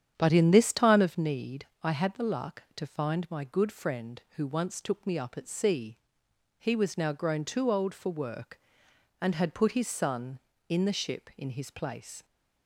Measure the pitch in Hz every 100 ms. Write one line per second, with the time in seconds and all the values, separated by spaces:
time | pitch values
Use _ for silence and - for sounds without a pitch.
0 | _ - 160 170 165 196 226 - 233 214
1 | 180 - 156 135 120 135 - _ 160 143
2 | 190 - 233 147 147 - _ - 143 -
3 | 151 165 175 156 135 185 214 - 175 123
4 | 117 120 _ - 143 156 180 - - 190
5 | - 170 123 - - - 214 156 110 -
6 | _ _ _ _ _ _ - 233 202 -
7 | 156 143 170 156 151 254 262 202 196 -
8 | 190 160 127 113 127 - _ _ _ _
9 | _ _ 185 165 175 - 220 254 233 -
10 | 156 123 127 131 _ _ _ 170 196 190
11 | - 127 - - 139 123 135 - 147 117
12 | - - _ _ _ _